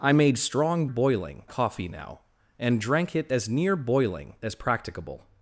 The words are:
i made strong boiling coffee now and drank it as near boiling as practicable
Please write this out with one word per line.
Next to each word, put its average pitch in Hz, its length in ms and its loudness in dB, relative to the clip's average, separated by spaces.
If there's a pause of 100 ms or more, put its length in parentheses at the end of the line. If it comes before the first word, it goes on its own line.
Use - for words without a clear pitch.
i 139 100 6
made 143 260 6
strong 156 480 0
boiling 117 600 0
coffee 107 420 -4
now 76 320 -12 (380)
and 120 220 2
drank 147 340 0
it 160 160 -2
as 110 200 -2
near 180 260 2
boiling 117 640 0
as 110 140 -6
practicable 87 720 -6 (140)